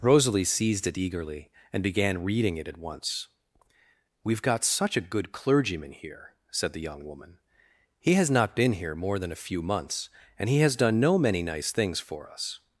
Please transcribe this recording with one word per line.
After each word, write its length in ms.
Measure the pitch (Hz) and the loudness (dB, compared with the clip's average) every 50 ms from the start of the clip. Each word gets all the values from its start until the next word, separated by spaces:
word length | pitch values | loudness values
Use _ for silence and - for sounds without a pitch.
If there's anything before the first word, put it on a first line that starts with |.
Rosalie 440 | 104 123 143 151 131 131 104 98 92 | 6 8 6 8 6 4 2 2 2
seized 420 | - - - 113 110 107 95 - | 2 0 0 0 0 0 0 -2
it 100 | 90 76 | -4 -2
eagerly, 540 | 90 92 90 90 87 80 78 76 76 73 _ _ - - _ | -2 -2 -2 -2 -4 -6 -6 -8 -10 -12 _ _ -20 -16 _
and 120 | - 101 92 | -4 -2 -2
began 400 | 101 92 107 101 98 92 87 85 | 0 2 2 2 2 0 0 -2
reading 340 | 98 104 117 113 101 85 | 0 0 2 2 0 0
it 100 | 80 78 | -2 -8
at 120 | - 82 85 | -10 -12 -10
once. 480 | 82 82 73 - - - - - - _ _ _ _ _ _ _ _ _ _ _ _ _ _ _ _ _ _ _ _ | -10 -12 -12 -8 -8 -8 -8 -8 -10 _ _ _ _ _ _ _ _ _ _ _ _ _ _ _ _ _ _ _ _
'We've 180 | 110 113 110 | -4 -4 0
got 220 | - 135 117 117 - | 2 0 0 2 2
such 340 | - - - 196 208 - | 0 0 0 -2 0 0
a 100 | 127 85 | -2 -2
good 240 | 87 110 107 95 - | -2 -4 -4 -4 -6
clergyman 600 | - - - 135 139 143 131 104 92 80 73 69 | -12 -6 2 4 4 4 4 0 -4 -6 -8 -12
here,' 420 | 69 - - 78 73 - - - _ _ _ _ | -14 -14 -14 -14 -14 -16 -20 -20 _ _ _ _
said 240 | - - - 80 73 | -4 -4 -4 -4 -4
the 80 | 82 | -6
young 240 | 80 80 73 71 73 | -8 -8 -10 -10 -14
woman; 320 | 76 73 69 73 82 87 _ _ _ _ _ _ _ _ _ _ _ _ _ | -14 -14 -16 -18 -20 -20 _ _ _ _ _ _ _ _ _ _ _ _ _
'he 160 | _ 165 180 | _ 2 4
has 160 | 196 180 143 | 4 4 4
not 240 | 135 123 110 101 - | 4 4 2 2 2
been 180 | - 120 127 107 | 2 2 2 2
here 220 | 85 92 80 76 | 0 -4 -6 -4
more 240 | 80 90 98 101 98 | -4 -2 -2 -2 -2
than 120 | 90 85 | -2 -4
a 140 | 80 - - | -8 -10 -8
few 160 | - 92 87 | -6 -4 -4
months, 480 | 82 90 104 95 71 - - - - - _ - - _ _ - | -2 -2 -2 -2 -4 -6 -8 -8 -8 -12 _ -20 -20 _ _ -6
and 100 | 98 110 | -2 0
he 120 | 135 147 | 2 4
has 140 | 156 151 127 | 4 2 4
done 240 | - 127 113 110 113 | 2 2 4 4 4
no 200 | 131 160 190 190 | 4 4 4 4
many 240 | 147 113 95 87 87 | 4 2 2 0 0
nice 280 | 85 78 78 76 - | -2 -4 -4 -6 -2
things 280 | - 117 107 95 82 - | 0 0 0 0 -2 -6
for 320 | - - 80 76 71 - | -8 -8 -12 -12 -12 -16
us. 300 | - - - - - - _ _ _ _ | -12 -10 -10 -10 -10 -14 _ _ _ _